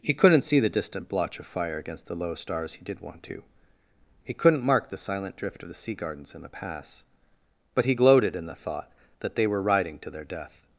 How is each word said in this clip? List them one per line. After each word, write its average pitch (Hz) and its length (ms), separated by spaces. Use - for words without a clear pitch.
He - 120
couldn't 170 280
see 143 180
the 110 100
distant 95 380
blotch 87 320
of 82 60
fire 85 320
against 80 300
the 90 80
low 85 180
stars 82 400
he - 100
did - 180
want 82 220
to. - 200
He 123 100
couldn't 156 300
mark 127 260
the 98 80
silent 98 380
drift - 260
of 87 80
the 87 60
sea - 180
gardens 78 400
in 80 80
the 80 80
pass, - 540
but 120 100
he 127 100
gloated 120 420
in 82 100
the 82 100
thought - 340
that - 160
they 110 100
were 101 160
riding 95 380
to 82 100
their 78 140
death. 78 380